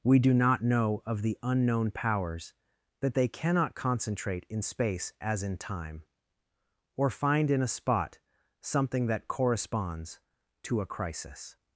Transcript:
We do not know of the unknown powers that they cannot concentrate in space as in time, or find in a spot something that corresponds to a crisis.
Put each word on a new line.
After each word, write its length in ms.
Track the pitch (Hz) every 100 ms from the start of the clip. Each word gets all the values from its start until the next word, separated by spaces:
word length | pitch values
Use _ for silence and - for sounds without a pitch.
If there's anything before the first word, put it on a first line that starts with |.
We 160 | 120 131
do 140 | 131
not 300 | 127 127 131
know 400 | 120 120 110 107
of 160 | - 107
the 160 | 110 104
unknown 500 | 120 127 123 117 113
powers 600 | - 117 107 87 82 - _ _ _ _ _
that 140 | 139
they 140 | 131 127
cannot 460 | - 165 180 156
concentrate 720 | - 127 123 - 101 - 90 -
in 140 | 110
space 520 | - - 117 92 - _
as 240 | 107 107
in 140 | 98 92
time, 460 | - 92 80 78 - _ _ _ _ _ _ _ _
or 140 | - 139
find 420 | - 143 147 151
in 100 | 139
a 60 | 127
spot 520 | - - 110 80 - _ _ _ _
something 460 | - 147 135 127 120
that 200 | 110 -
corresponds 920 | - 127 113 - 110 92 82 80 - _ _ _ _
to 180 | - 113
a 40 |
crisis. 720 | 95 - 90 78 69 69 - - _